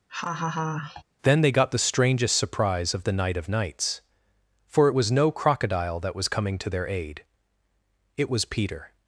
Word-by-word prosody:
Then 140 +4 +5
they 145 -3 +5
got 130 +1 +4
the 120 - -2
strangest 125 -2 +3
surprise 90 -5 0
of 95 -2 -6
the 105 - 0
Night 90 -2 -1
of 85 -3 -6
Nights; 100 - -2 0.7
for 150 -2 +5
it 140 - +1
was 125 -4 +2
no 145 +5 +4
crocodile 90 - 0
that 95 0 -5
was 95 +1 -1
coming 100 -3 -3
to - - -6
their 90 -1 -3
aid. 80 -6 -7 0.9
It 145 -2 -1
was 115 -6 +1
Peter. 105 -4 -6
105 Hz, 165 wpm, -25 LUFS, 90-130 Hz, 0.9 s, Then